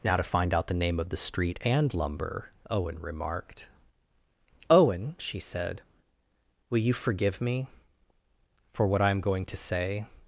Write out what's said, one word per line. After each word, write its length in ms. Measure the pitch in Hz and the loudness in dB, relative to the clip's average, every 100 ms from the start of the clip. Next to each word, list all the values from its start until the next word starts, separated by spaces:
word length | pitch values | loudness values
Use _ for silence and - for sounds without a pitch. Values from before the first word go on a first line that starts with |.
'Now 140 | - 92 | 2 0
to 60 | |
find 300 | - 90 87 | 2 0 2
out 140 | 85 - | 0 0
the 60 | |
name 260 | 90 87 85 | -2 0 -2
of 100 | 85 | -4
the 80 | - | -2
street 420 | - - 87 87 | -2 0 -2 -2
and 300 | 117 135 147 | -2 0 0
lumber,' 580 | 85 76 73 85 - - _ - | 0 -4 -4 -6 -8 -12 _ -6
Owen 300 | 104 85 80 | -4 -4 -6
remarked. 680 | 82 78 80 87 - - - - _ _ _ _ _ _ _ _ - | -10 -6 -6 -6 -10 -20 -20 -20 _ _ _ _ _ _ _ _ 6
'Owen,' 460 | 170 147 90 123 170 | 8 8 2 -6 -8
she 200 | - 92 | -8 -6
said, 420 | - 90 87 98 _ _ _ _ _ _ _ _ _ | -6 -4 -4 -6 _ _ _ _ _ _ _ _ _
'will 100 | 117 | 0
you 140 | 113 | 2
forgive 480 | 123 - 92 101 - | 0 -2 0 0 0
me 280 | 120 127 131 - _ _ _ _ _ _ _ _ _ | -4 -4 -6 -14 _ _ _ _ _ _ _ _ _
for 140 | - 101 | 0 2
what 140 | 98 | 4
I 100 | 101 | 4
am 100 | 98 | 2
going 240 | 98 95 92 | 0 0 0
to 100 | - | 0
say? 500 | - 90 90 104 107 - | 0 0 -2 -4 -8 -16